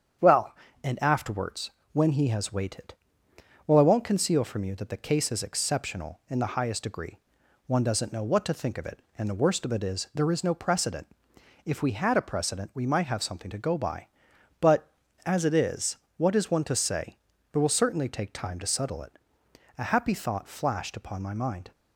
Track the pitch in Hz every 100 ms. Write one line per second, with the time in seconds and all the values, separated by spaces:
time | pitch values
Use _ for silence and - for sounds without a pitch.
0 | _ _ 175 139 - - - _ 139 120
1 | 143 151 - 98 95 - - _ _ 143
2 | 160 143 139 107 98 101 95 - - -
3 | _ _ _ - _ _ - 151 147 233
4 | 233 202 - 160 117 110 95 95 - 98
5 | - 151 - 110 101 - - 143 - 95
6 | 78 - _ 127 120 - 120 107 110 -
7 | 82 - _ _ _ _ - 127 117 110
8 | 113 110 107 196 - 156 135 - 80 -
9 | _ - 107 98 156 185 131 113 98 95
10 | - 147 151 170 175 165 - 175 - 90
11 | - _ _ - _ _ - 143 143 101
12 | 208 247 - 95 - 92 101 135 123 156
13 | 151 110 - 92 98 104 151 170 98 82
14 | - _ _ _ _ _ 165 151 _ _
15 | _ _ 175 185 160 160 101 90 - -
16 | _ - 170 208 185 165 156 131 - 87
17 | - _ _ _ _ 151 147 - 247 175
18 | 127 - 101 - 92 90 92 - 131 80
19 | - _ _ _ _ _ _ - 123 233
20 | 240 196 - 98 - - 147 101 - -
21 | - 95 98 104 127 92 92 _ _